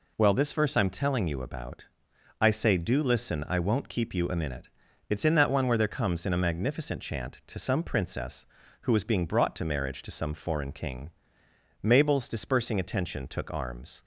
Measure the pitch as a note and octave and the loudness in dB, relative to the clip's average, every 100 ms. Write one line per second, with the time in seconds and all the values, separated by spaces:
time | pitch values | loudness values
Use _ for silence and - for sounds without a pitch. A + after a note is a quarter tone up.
0 | _ - G#2 G2 D3 - D3+ B2 G2 - | _ 4 4 4 0 2 2 4 2 0
1 | C#3+ C3+ F2 C#2 C2 B1+ A#1+ - - _ | 0 0 0 -2 -6 -8 -10 -12 -18 _
2 | _ _ _ _ A2 G#2+ A#2 F#2 F2 C3+ | _ _ _ _ 4 4 4 4 2 2
3 | C#3+ A#2+ - D#2 D2+ F2+ F2 B2 - - | 2 0 0 -2 0 0 0 -2 -2 -4
4 | A#2 F2 E2+ E2+ D2+ B1 - _ _ _ | -2 0 0 0 -2 -6 -12 _ _ _
5 | _ G#2+ D#3 E3 C#3 C3+ B2+ A#2 G#2+ - | _ 0 2 4 2 2 2 2 2 0
6 | A2 E2+ G2 F2+ F2 E2 A2 D3+ - D#2+ | 0 0 0 0 0 0 -4 -4 -6 -6
7 | - C#2 B1 - - - - C#3 E3+ A#2+ | -6 -6 -6 -10 -12 -6 0 0 0 -2
8 | F#2 - B1 - - _ - _ - G#2+ | -2 -4 -6 -8 -12 _ -20 _ 0 0
9 | F#2+ G2+ E2+ A2 - - D#2+ C#2+ C2+ C2+ | 2 0 2 0 0 -2 -2 -2 -2 -6
10 | - - D2+ D#2 - D2+ C#2 - D2+ B1+ | -8 -4 -4 -4 -4 -2 -4 -6 -8 -6
11 | D#2+ _ _ _ _ _ _ _ G#2+ B2 | -12 _ _ _ _ _ _ _ 4 6
12 | D3+ C#3+ - A2 - B2+ - G#2 F2 G#2 | 6 2 0 -4 0 -2 0 -2 -2 -2
13 | F2+ C#2 C2 - - D#2+ B1+ A#1+ B1+ - | -2 -6 -6 -6 -6 -4 -4 -6 -10 -12